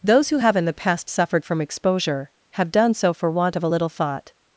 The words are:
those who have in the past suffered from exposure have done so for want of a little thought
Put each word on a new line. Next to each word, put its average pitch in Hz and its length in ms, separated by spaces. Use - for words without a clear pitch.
those 233 260
who 302 100
have 226 180
in 175 80
the 165 80
past - 380
suffered - 340
from 160 160
exposure 151 680
have 175 200
done 226 220
so 180 180
for 165 180
want 175 240
of 170 80
a 165 60
little 165 240
thought 143 420